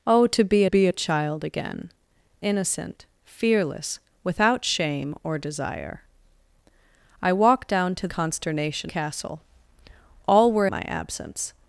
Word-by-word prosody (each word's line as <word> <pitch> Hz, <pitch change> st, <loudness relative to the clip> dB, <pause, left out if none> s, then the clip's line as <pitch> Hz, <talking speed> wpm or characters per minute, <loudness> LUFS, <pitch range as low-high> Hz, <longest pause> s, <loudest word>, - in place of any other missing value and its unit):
Oh, 235 Hz, +1 st, +7 dB
to 230 Hz, 0 st, +3 dB
be 205 Hz, 0 st, +4 dB
be 190 Hz, 0 st, +5 dB
a 180 Hz, -, +2 dB
child 150 Hz, -2 st, -2 dB
again, -, -, -7 dB, 0.5 s
innocent, 205 Hz, -3 st, -2 dB, 0.2 s
fearless, 205 Hz, -10 st, -1 dB, 0.2 s
without 215 Hz, +7 st, +2 dB
shame 145 Hz, -5 st, -1 dB
or 155 Hz, -, -3 dB
desire! 150 Hz, +1 st, -8 dB, 1.2 s
I 185 Hz, -, +3 dB
walked 230 Hz, +7 st, +5 dB
down 185 Hz, -2 st, +1 dB
to 190 Hz, -, -5 dB
consternation 160 Hz, -3 st, -3 dB
castle. 150 Hz, -5 st, -6 dB, 0.8 s
All 210 Hz, +5 st, +7 dB
were 210 Hz, -3 st, +2 dB
my -, -, -6 dB
absence. -, -, -7 dB
185 Hz, 120 wpm, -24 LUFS, 155-210 Hz, 1.2 s, Oh